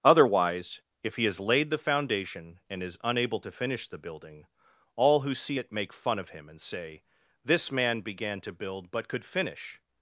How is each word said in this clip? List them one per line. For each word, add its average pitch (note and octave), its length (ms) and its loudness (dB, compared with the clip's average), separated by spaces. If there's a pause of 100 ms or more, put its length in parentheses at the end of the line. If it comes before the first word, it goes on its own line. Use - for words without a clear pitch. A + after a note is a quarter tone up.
Otherwise, G2 760 6 (220)
if A2 120 -6
he A#2 100 0
has F#2+ 140 0
laid B2+ 300 2
the D3 80 0
foundation G2 800 -2 (100)
and F#2+ 120 -6
is F2+ 220 -6
unable A#2+ 360 0
to F#2+ 120 -10
finish B2+ 360 -6
the - 100 -12
building, D#2 480 -14 (500)
all C#3+ 260 4
who C3+ 140 -4
see C#3 240 -4
it B2 160 -6
make G#2 200 -4
fun A2+ 260 -2
of F#2 120 -8
him D2+ 180 -16
and D#2+ 120 -18
say, D#2+ 420 -8 (420)
'This D#3 280 0
man B2 280 0
began G2+ 400 -6
to G2 120 -10
build F#2+ 380 -10
but A2+ 180 -4
could A#2+ 160 -6
finish!'" - 560 -6 (220)